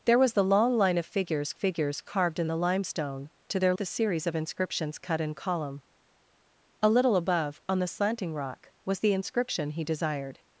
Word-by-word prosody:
There 235 Hz, +1 st, +7 dB
was 260 Hz, -3 st, +5 dB
the 200 Hz, -, +4 dB
long 215 Hz, +6 st, +4 dB
line 185 Hz, -3 st, +4 dB
of 170 Hz, -, 0 dB
figures 165 Hz, -6 st, -2 dB
figures 165 Hz, -6 st, -1 dB
carved 180 Hz, -4 st, -1 dB
in 165 Hz, -, +1 dB
the 165 Hz, 0 st, -1 dB
limestone, 165 Hz, -6 st, -2 dB, 0.2 s
to 190 Hz, -, 0 dB
their 185 Hz, -1 st, +4 dB
the 205 Hz, -, -4 dB
series 185 Hz, -5 st, -1 dB
of 170 Hz, -, 0 dB
inscriptions 160 Hz, -1 st, -2 dB
cut 165 Hz, -3 st, -2 dB
in 155 Hz, -1 st, -2 dB
column, 145 Hz, -4 st, -4 dB, 1.0 s
A 215 Hz, -, +7 dB
little 245 Hz, 0 st, +5 dB
above, 170 Hz, -5 st, 0 dB
on 190 Hz, 0 st, +2 dB
the 180 Hz, -, +1 dB
slanting 200 Hz, -1 st, -2 dB
rock, 135 Hz, -3 st, -7 dB
was 195 Hz, 0 st, -1 dB
the 210 Hz, -1 st, +3 dB
inscription 190 Hz, -5 st, -1 dB
he 160 Hz, +2 st, -4 dB
desired. 150 Hz, -4 st, -3 dB
175 Hz, 185 wpm, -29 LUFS, 155-195 Hz, 1.0 s, There